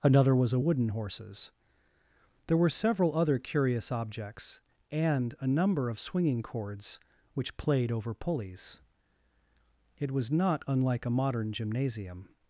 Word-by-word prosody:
Another 135 -2 +8
was 125 -2 +4
a 130 - +4
wooden 125 -5 +2
horses. 105 -1 -6 0.9
There 165 - +3
were 170 0 +5
several 180 - +3
other 150 -5 +4
curious 125 -3 0
objects, 110 -3 -5 0.3
and 150 -6 +1
a 135 - -3
number 145 -3 +2
of 110 - -6
swinging 155 -10 +1
cords 105 -3 -7 0.3
which - - -4
played 130 -6 +1
over 115 0 -3
pulleys. 105 - -5 1.2
It 140 -2 -3
was 135 -3 0
not 170 0 +2
unlike 130 -2 +1
a - - -1
modern 120 -3 0
gymnasium. 105 -5 -4
125 Hz, 135 wpm, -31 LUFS, 115-150 Hz, 1.2 s, Another